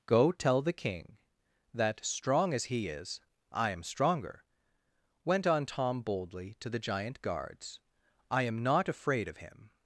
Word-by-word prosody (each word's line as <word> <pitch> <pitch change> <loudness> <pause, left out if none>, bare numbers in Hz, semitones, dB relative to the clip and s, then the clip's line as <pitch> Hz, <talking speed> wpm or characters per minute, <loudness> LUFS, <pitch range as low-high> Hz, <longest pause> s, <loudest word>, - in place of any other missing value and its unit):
"Go 120 +8 +7
tell 135 -7 +3
the 170 +4 0
king 100 - -6 0.6
that, 110 -2 0
strong 140 +7 +2
as 120 - 0
he 120 -5 -2
is, 75 -4 -7 0.3
I 115 -2 +1
am 85 -3 -8
stronger," - - 0 0.8
went 185 +3 +3
on 155 -4 +4
Tom 125 -2 -1
boldly 95 -2 -6
to - - -7
the 120 +1 -2
giant 105 +3 -4
guards. - - -6 0.5
"I 125 +1 +3
am 115 -1 -2
not 155 +9 +4
afraid 135 - 0
of - - -10
him." - - -18
120 Hz, 160 wpm, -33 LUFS, 105-140 Hz, 0.8 s, Go